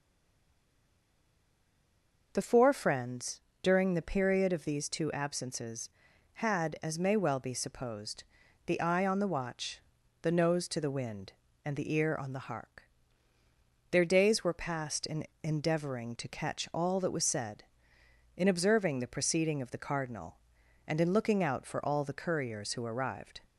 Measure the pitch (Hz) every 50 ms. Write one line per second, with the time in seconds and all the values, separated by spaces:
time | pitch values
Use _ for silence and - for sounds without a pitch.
0 | _ _ _ _ _ _ _ _ _ _ _ _ _ _ _ _ _ _ _ _
1 | _ _ _ _ _ _ _ _ _ _ _ _ _ _ _ _ _ _ _ _
2 | _ _ _ _ _ _ _ 196 - - - 240 247 277 269 - - 185 147 127
3 | 120 123 127 123 - - - - _ _ _ _ - 185 185 185 190 190 180 165
4 | - - - 196 190 190 190 190 190 185 180 156 - 160 147 143 147 - - -
5 | 160 147 - 143 143 143 - - 135 127 - - 120 113 113 117 - - _ _
6 | _ _ _ _ _ _ _ - - 226 208 180 160 160 151 - - 160 160 165
7 | 180 190 214 220 180 151 139 131 - 131 123 - - 127 - - 135 120 110 104
8 | 104 107 - - - _ _ _ - _ _ _ _ - 175 - 156 170 175 180
9 | 196 190 190 196 202 196 170 139 127 120 - - - - - - _ _ _ _
10 | _ _ _ _ - 165 170 175 170 170 175 180 180 - - 165 151 143 135 139
11 | 127 117 107 101 95 - - _ _ _ _ _ _ 147 143 135 143 - 151 156
12 | 156 156 151 - 139 135 131 135 - - 117 107 - _ _ - - _ _ _
13 | _ _ _ _ _ _ _ _ _ _ _ _ _ _ _ _ _ _ - 180
14 | 175 165 185 185 196 214 220 - - 175 165 - - - 170 160 156 147 - -
15 | - - 156 156 - - _ _ - 156 156 151 143 165 160 156 151 143 131 120
16 | 117 117 117 - - - - - 160 147 - - - - - 165 170 180 185 190
17 | 185 170 - 170 - - - 151 117 107 107 - - _ _ _ _ _ _ _
18 | - - - - _ _ _ - 180 196 185 170 170 202 220 226 190 170 139 127
19 | 123 120 - 147 135 - - 165 160 160 151 143 127 - - 117 - - 147 139
20 | 135 127 120 98 82 85 - _ _ _ _ _ _ _ _ _ _ - 151 156
21 | 170 170 185 220 220 - 214 196 180 147 127 - - - - - - 135 147 147
22 | 143 139 135 - - 180 170 151 135 120 110 104 104 - - 127 117 117 113 123
23 | 135 123 98 90 - - - - - _ _